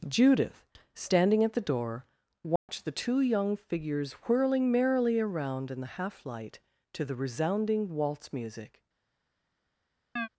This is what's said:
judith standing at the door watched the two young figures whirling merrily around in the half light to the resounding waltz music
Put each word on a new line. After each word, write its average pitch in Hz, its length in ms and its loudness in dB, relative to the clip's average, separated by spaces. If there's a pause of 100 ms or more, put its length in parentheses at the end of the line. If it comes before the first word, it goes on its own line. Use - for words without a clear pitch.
judith 220 580 4 (300)
standing 202 480 4
at 220 100 0
the 233 80 0
door 120 440 -4 (380)
watched - 420 -4
the 156 60 -2
two 247 300 -2
young 208 340 0
figures 151 580 -6
whirling 262 580 2
merrily 247 480 2
around 139 500 -2
in 131 100 -6
the 127 140 -8
half - 320 -8
light 117 340 -10 (340)
to 156 120 -4
the 131 100 -4
resounding 180 760 0
waltz 147 400 -2
music 113 500 -10 (1600)